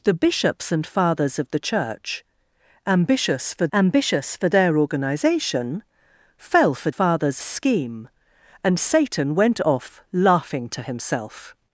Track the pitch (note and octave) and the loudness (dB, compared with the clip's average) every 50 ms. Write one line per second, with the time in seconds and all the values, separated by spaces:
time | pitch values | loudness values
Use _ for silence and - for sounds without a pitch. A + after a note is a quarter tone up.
0 | _ G#3 F3+ E3 - E4+ - - - E3 - _ - - E3+ D#3 D#3 - - G3 | _ 0 0 2 0 0 0 0 -2 -2 -2 _ -4 -2 -2 -2 -2 -2 -2 0
1 | F3+ E3+ E3 D3+ D3+ C#3 - - C#3 _ - D3 - - A#3 G3+ C#3 A2+ G#2+ - | 0 2 2 0 0 -2 -2 -4 -6 _ -4 -6 -4 -2 -4 -2 -2 -4 -8 -10
2 | - - - - _ _ _ _ _ _ _ _ _ _ _ _ _ G3 F#3+ F3+ | -10 -12 -12 -12 _ _ _ _ _ _ _ _ _ _ _ _ _ 0 2 2
3 | E3+ - C4 B3+ - - D3 B2+ - - - - F3 D3 - G#3 F#3+ F#3 - F#3 | 4 2 2 0 0 -2 -2 -2 -4 -6 -2 -2 -4 0 2 2 2 4 2 2
4 | F3+ - - C#3+ - - - - G3 F3 F3 G3 F#3 F3 D#3 D3+ D3+ C#3+ - C#3 | 0 2 -2 -2 -2 -4 -6 -2 -2 2 4 4 4 4 4 2 2 2 0 -2
5 | C#3 C3+ C#3+ D3+ - D#4 E4+ D#4+ - - - B2+ B2 A#2+ C#3+ G#3 _ _ _ _ | -2 -2 -2 0 0 0 0 0 -2 -2 -2 -2 -2 -4 -6 -8 _ _ _ _
6 | _ _ _ _ _ _ _ _ - - - F4 C#4 E3+ C3 - - D#3+ - - | _ _ _ _ _ _ _ _ -6 0 2 4 4 4 0 0 -4 -4 -2 0
7 | F#3+ F3 E3+ D#3+ D#3+ C#3+ C3+ - - - - - - C#4 B3 F#3 C3+ A#2+ A#2 A2+ | 2 2 2 2 0 -2 -2 -2 -4 -6 -6 -2 0 0 0 0 -2 -4 -8 -12
8 | A2 - _ _ _ _ _ _ _ _ - - - F#3+ F3+ E3+ - - - D#4+ | -14 -16 _ _ _ _ _ _ _ _ -18 -2 0 0 2 2 2 2 4 2
9 | D4+ - - - C#3+ C#3 D3+ F3+ G#3 A#3+ A#3 - - D#3 C#3 B2+ - - - - | 2 2 -2 -2 -2 0 2 2 2 2 2 2 2 2 0 0 -2 -10 -20 -20
10 | _ _ - F3+ F#3 G#3+ F3+ E3 - - - C3+ A#2+ A#2 - - B2 - B2 A#2 | _ _ -2 2 4 4 4 4 2 -4 -6 -6 -6 -6 -10 -10 -8 -8 -8 -6
11 | - - D3 B2 G#2+ G#2+ - - - - - _ _ _ | -4 -4 -4 -4 -4 -10 -14 -18 -20 -20 -20 _ _ _